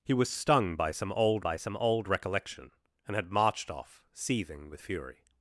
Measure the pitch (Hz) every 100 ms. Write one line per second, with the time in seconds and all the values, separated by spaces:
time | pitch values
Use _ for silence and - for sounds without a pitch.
0 | - 127 123 - - 143 95 80 80 -
1 | 98 101 110 110 87 82 - 101 117 113
2 | 95 95 - 95 - - 64 _ _ _
3 | - 104 87 104 107 - - 73 - -
4 | _ - - 120 87 73 76 76 - 90
5 | 65 64 _ _